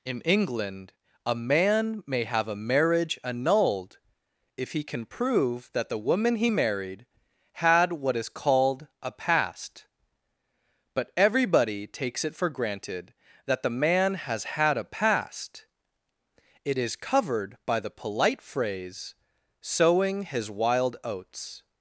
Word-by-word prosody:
In 125 -2 -5
England 115 - 0 0.3
a 120 0 0
man 200 - +2
may 130 -4 0
have 110 -2 -1
a 105 - -5
marriage 155 +10 +2
annulled, 125 - +1 0.6
if 130 - -6
he 155 -2 -3
can 120 -6 -7
prove 125 - -1
that 115 - -1
the - - -4
woman 220 - +1
he 235 +2 +2
married 100 - -1 0.5
had 170 +1 +5
what 135 -6 -2
is 115 -1 -3
called 135 +1 +1 0.2
a - - -5
"past"; - - -1 1.1
but - - -2
everybody 185 - +4
takes 125 +2 -4
it 155 - -5
for 180 -1 0
granted 105 - -6 0.3
that - - 0
the - - 0
man 180 +9 +3
has 115 - -4
had 155 -1 +2
a - - -2
"past"; 220 - -1 1.0
it 140 -1 -2
is 120 -3 -1
covered 110 - -1
by - - +1
the - - -8
polite - - 0
phrase, 95 -2 -6 0.4
"sowing 190 +4 +3
his 120 - -5
wild 120 +4 +1
oats." 90 - -9
130 Hz, 130 wpm, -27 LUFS, 115-180 Hz, 1.1 s, had